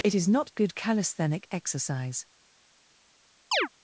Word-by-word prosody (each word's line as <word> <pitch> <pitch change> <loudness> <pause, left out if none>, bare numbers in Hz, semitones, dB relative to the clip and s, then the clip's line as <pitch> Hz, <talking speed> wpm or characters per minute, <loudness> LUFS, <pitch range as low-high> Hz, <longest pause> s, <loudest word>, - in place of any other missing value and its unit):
It 205 -1 +4
is 195 -1 +3
not 280 +6 +3
good 210 -6 +1
calisthenic 180 -6 0
exercise. 135 -7 -2
185 Hz, 95 wpm, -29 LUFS, 150-210 Hz, -, It